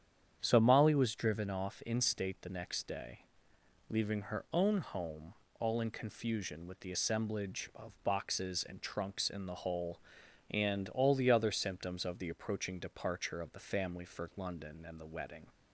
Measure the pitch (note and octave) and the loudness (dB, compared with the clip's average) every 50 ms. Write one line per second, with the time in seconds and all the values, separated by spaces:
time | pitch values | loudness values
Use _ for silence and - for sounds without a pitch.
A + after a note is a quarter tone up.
0 | _ _ _ _ _ _ _ _ - - - A#2 A2+ A#2+ B2+ C#3 D3+ D#3 D3+ C#3+ | _ _ _ _ _ _ _ _ 2 6 8 8 10 10 10 10 10 8 8 6
1 | C3 A2+ - - - A2+ G#2 G#2+ G#2 G2 G2 F#2+ F#2+ G2 - - - A#2 A#2 B2 | 4 2 2 0 0 0 2 2 0 -2 0 -2 -2 -4 -4 -8 -4 -2 0 2
2 | - - - - F#2+ F#2+ F#2+ _ - - F#2 F2+ E2 - - - - - D#2 D#2 | 2 0 0 0 -2 -2 -2 _ -8 -6 -4 -4 -4 -4 -6 -8 -6 -6 -6 -6
3 | A#1+ A#1+ - - - _ _ - _ _ - _ _ _ _ _ _ - A2 A2 | -6 -10 -12 -14 -18 _ _ -20 _ _ -20 _ _ _ _ _ _ -2 0 0
4 | A2 G#2 G#2+ G#2 G2+ - G#2+ - - _ - E3 F#3+ G#3 G#3+ G3 C3+ - - G2 | 2 2 -2 -4 -2 -4 -6 -6 -6 _ 2 2 4 4 2 0 -2 -2 -4 -4
5 | F2 E2 D#2 D#2 D2+ F#2+ - - - _ _ - A2+ A2+ A2+ A#2 A#2 A2+ - - | -4 -4 -6 -8 -10 -14 -14 -18 -20 _ _ -2 0 0 2 2 0 -2 -4 -6
6 | - G#2+ - - - A#2 A2+ G#2+ F#2+ - - D#2+ F2 F2 F#2 _ - F#2 F2 - | -8 -8 -8 -4 -2 0 0 0 -2 -4 -6 -8 -8 -10 -10 _ -8 -6 -4 -2
7 | - - A2 A2 A2+ G#2 A2 G#2 G2+ F#2+ - - - - - - A2+ A#2 - - | 0 0 0 0 0 0 -2 -2 -2 -4 -6 -8 -10 -10 -12 -14 -14 -14 -16 -2
8 | - G2+ G2 G2 - - - - F#2+ F#2 F2+ - - - - G2 - - - G#2+ | 0 2 2 2 0 -2 -4 -2 -2 -2 -2 -4 -4 -6 -8 -10 -10 -4 -2 -2
9 | G2 G2 G2 - - - - G2+ F#2+ F#2 F2+ - - F#2 F2+ F2 F2 E2+ F2 - | -2 -2 -4 -4 -4 -4 -2 -4 -4 -4 -6 -4 -2 -2 0 0 -2 -4 -4 -8
10 | - - - - - - - - _ _ - G#2 G#2 G#2 G2+ G2 F#2+ - - B2+ | -14 -20 -20 -20 -20 -20 -20 -20 _ _ 0 2 2 2 2 0 -2 -2 0 4
11 | C3 C#3 C#3+ C3 B2+ B2+ A#2+ A#2 G#2+ G#2+ - - - G2 F#2 - - F#2 F2+ F2+ | 4 4 6 6 6 6 6 6 6 2 0 0 -2 -4 -4 -4 -4 -6 -4 -2
12 | - F2+ F2 A#2 F#2+ E2 - - - - G2+ F#2+ - - F#2 F2 - E2+ _ - | -4 -4 -4 -4 -4 -6 -6 -6 -4 -4 -2 -2 -2 -4 -4 -6 -8 -8 _ -4
13 | - F#2+ F2 - - - - E2+ E2+ - - - - - - G2+ F#2+ F2+ F2 F2 | -2 -2 -2 -2 -4 -6 -4 -6 -6 -8 -10 -16 -6 -2 0 0 0 0 -2 -6
14 | F2 - - - E2+ E2+ - - F#2 F2+ F2 D#2 D#2+ D2+ D2+ E2 E2 D#2+ E2 D#2+ | -8 -8 -8 -8 -8 -8 -6 -6 -6 -4 -4 -6 -8 -10 -10 -10 -12 -12 -10 -10
15 | D#2+ D#2 D#2 D#2+ D2 - D#2 D#2+ D#2+ - - _ _ _ | -10 -8 -6 -6 -6 -6 -10 -14 -16 -18 -20 _ _ _